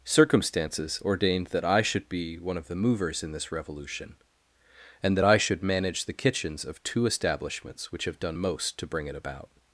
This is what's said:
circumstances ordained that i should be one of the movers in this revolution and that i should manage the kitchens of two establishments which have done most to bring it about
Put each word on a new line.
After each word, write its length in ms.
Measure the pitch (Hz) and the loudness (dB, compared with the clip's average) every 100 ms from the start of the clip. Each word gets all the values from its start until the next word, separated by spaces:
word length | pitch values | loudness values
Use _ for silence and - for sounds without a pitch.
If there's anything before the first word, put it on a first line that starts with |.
circumstances 960 | - - 156 117 - - 78 - 78 - | 4 6 8 6 4 -2 -2 -4 -6 -4
ordained 440 | 98 95 95 92 87 | 0 2 2 2 0
that 160 | 90 | -2
i 180 | 85 101 | 4 4
should 280 | 110 101 - | 4 -2 -4
be 280 | 90 82 82 | -6 -6 -6
one 200 | 87 87 | -6 -6
of 100 | 80 | -6
the 80 | |
movers 480 | 90 117 110 85 76 | 0 0 2 -2 -4
in 80 | 80 | -8
this 200 | 78 - | -8 -6
revolution 640 | 80 78 73 69 - - - _ _ _ _ _ - - - | -6 -8 -10 -10 -10 -12 -18 _ _ _ _ _ -20 -20 -2
and 140 | 95 95 | 2 6
that 80 | |
i 140 | 98 107 | 6 6
should 240 | - 90 | 4 0
manage 440 | 95 95 95 87 | 0 0 0 -2
the 80 | - | -8
kitchens 500 | - 135 - 80 78 | 0 0 0 -6 -6
of 180 | - - | -10 -8
two 220 | - 120 | -2 2
establishments 880 | 117 - 87 76 - - - - - | 2 2 0 0 -4 -8 -12 -14 -12
which 140 | 87 | -6
have 140 | - 82 | -6 -4
done 200 | 87 | -6
most 420 | 87 92 78 - - | -2 -2 -2 -6 -6
to 80 | - | -6
bring 200 | 82 73 | -4 -6
it 80 | |
about 340 | 71 69 69 - _ _ | -8 -10 -10 -16 _ _